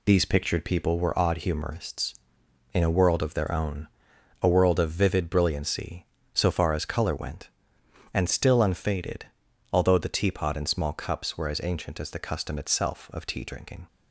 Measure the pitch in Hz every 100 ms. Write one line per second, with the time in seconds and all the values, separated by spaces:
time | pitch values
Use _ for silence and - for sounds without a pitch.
0 | - 98 - 90 - 82 - 87 82 85
1 | 87 - 85 82 92 76 - 80 - -
2 | - - _ _ _ _ _ 90 82 85
3 | 90 82 76 76 78 80 78 71 - _
4 | _ _ _ _ 92 90 92 82 80 82
5 | 98 95 85 92 87 73 73 - - 87
6 | _ _ _ - 98 - 82 78 - -
7 | 104 73 64 73 - _ _ _ _ _
8 | - 107 87 - 131 123 101 90 - 95
9 | - - - _ _ _ _ 92 87 92
10 | - - 101 - 76 78 76 - 76 -
11 | - 78 - - 78 73 87 85 - 78
12 | 78 - - 80 - 76 - - 95 -
13 | - - - - - - - - 85 _
14 | _